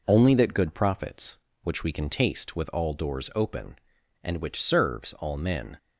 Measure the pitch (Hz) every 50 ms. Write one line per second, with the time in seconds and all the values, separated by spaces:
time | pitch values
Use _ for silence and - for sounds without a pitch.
0 | _ - 101 110 120 131 135 123 120 - - - 92 80 - - 107 98 95 -
1 | - - - - - - - _ _ _ _ _ _ 85 80 - - 82 76 -
2 | 76 71 - - - - 65 - - - - 82 78 - - 85 82 78 73 -
3 | 80 71 69 67 65 - - - 110 - - 58 50 50 - _ _ _ _ _
4 | _ _ _ _ _ 73 87 78 80 78 - - - - 170 175 107 73 58 55
5 | - - - - - 76 73 71 82 92 90 69 55 55 - - _ _ _